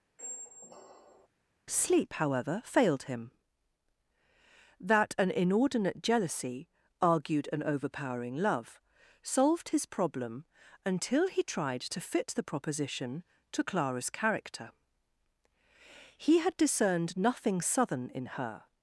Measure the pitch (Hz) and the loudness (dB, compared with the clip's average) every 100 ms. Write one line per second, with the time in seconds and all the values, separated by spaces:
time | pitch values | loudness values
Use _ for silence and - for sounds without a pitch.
0 | _ _ - - - - - - - - | _ _ -14 -14 -14 -20 -20 -20 -20 -20
1 | - - _ _ _ _ - - - 349 | -20 -20 _ _ _ _ -4 -2 4 4
2 | - - 151 131 131 190 - - 220 135 | 2 -2 0 2 0 -4 0 4 4 4
3 | - 120 117 _ _ _ _ _ _ _ | -2 -8 -8 _ _ _ _ _ _ _
4 | _ _ _ _ _ - - _ 185 214 | _ _ _ _ _ -20 -20 _ 2 4
5 | 208 - 185 - 180 202 269 240 190 - | 4 2 2 2 2 4 2 2 0 -2
6 | - 233 170 - 127 127 165 _ _ _ | 0 2 0 -4 -6 -8 -12 _ _ _
7 | 180 165 - 151 - 156 156 143 143 - | 4 4 2 -2 0 -4 -2 -2 -4 -6
8 | 139 123 123 135 208 139 110 - _ _ | -6 -4 -4 -2 0 0 -4 -20 _ _
9 | _ _ - - 277 339 - 302 - - | _ _ -4 2 4 2 0 -4 -2 -2
10 | 175 135 120 117 - _ - - 202 185 | -2 -2 -6 -8 -14 _ -20 -8 -4 -4
11 | - 269 370 370 - - 143 123 - - | 0 0 2 -2 -4 -4 -4 -4 -6 -8
12 | - 339 - - - 147 - 151 139 - | -2 -4 -2 -6 -4 -6 -4 -4 -4 -4
13 | 123 143 - _ _ - - 185 139 123 | -6 -8 -12 _ _ -6 -2 0 0 -2
14 | - - 220 196 - - 113 _ _ _ | -6 0 0 0 -6 -14 -16 _ _ _
15 | _ _ _ _ _ _ _ _ - - | _ _ _ _ _ _ _ _ -20 -20
16 | - _ - 330 339 - 311 - 208 175 | -20 _ 4 4 4 2 2 4 4 4
17 | 170 - 214 247 226 185 - - 240 131 | 0 2 0 2 0 0 0 0 0 -2
18 | 123 135 127 - 120 104 _ _ | -6 -8 -8 -6 -6 -6 _ _